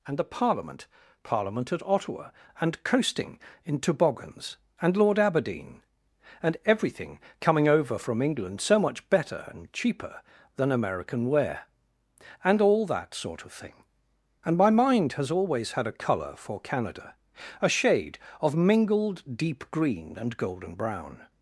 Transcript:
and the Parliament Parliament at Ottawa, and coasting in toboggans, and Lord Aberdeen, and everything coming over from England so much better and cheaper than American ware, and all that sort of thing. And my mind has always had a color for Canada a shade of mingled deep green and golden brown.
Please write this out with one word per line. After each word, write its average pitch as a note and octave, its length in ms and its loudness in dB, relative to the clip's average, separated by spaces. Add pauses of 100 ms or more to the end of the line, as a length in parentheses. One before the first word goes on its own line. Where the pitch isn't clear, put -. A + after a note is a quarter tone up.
and C#3+ 120 -6
the - 60 -2
Parliament G#2 640 -2 (360)
Parliament A2 480 -2
at E3+ 120 -4
Ottawa, - 480 -2 (280)
and E3 260 -2
coasting - 560 -2 (240)
in D3 160 -2
toboggans, - 760 -2 (260)
and F3 140 2
Lord G#3 240 4
Aberdeen, A2+ 640 -2 (600)
and E3 140 0 (100)
everything G3+ 540 0 (220)
coming D#3 260 4
over D3 320 4
from A#2 220 -2
England A#2 400 -2
so G#3+ 180 6
much C#3+ 300 -2
better C#3+ 380 0
and - 260 -16
cheaper - 480 -4 (340)
than C3+ 160 2
American A#2 560 -2
ware, B2 360 0 (760)
and G3+ 200 4
all G#3 260 4
that F#2 260 -4
sort - 320 -10
of - 60 -20
thing. - 320 -18 (640)
And E3+ 100 2
my G3 140 8
mind A3+ 440 4
has C#3 180 -4
always D#3+ 400 -2
had A#2 160 -2
a G#2 40 -4
color D#2 440 -2
for G#2 240 -12
Canada - 560 -6 (460)
a F#3+ 60 2
shade A#2+ 500 2 (220)
of D3+ 160 0
mingled G#3 680 2 (160)
deep D#3+ 320 -4
green G#2+ 480 -4
and A2+ 200 -6
golden F2+ 360 -6
brown. F2+ 540 -8 (140)